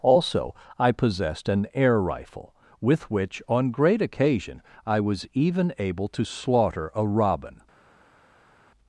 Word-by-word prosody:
Also, - - +3 0.2
I 125 0 +5
possessed 100 -10 -2
an 100 +1 +1
air 125 -5 +4
rifle, 85 -2 -7 0.3
with 140 +3 +1
which, 95 -3 -3
on 125 +3 +2
great 160 - +3
occasion, 135 - -1 0.2
I 105 -1 0
was 105 -3 -2
even 175 +6 +1
able 95 0 -4
to 115 +2 -4
slaughter 100 -8 0
a 105 0 0
robin. 100 -7 -1
110 Hz, 130 wpm, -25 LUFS, 100-130 Hz, 0.3 s, I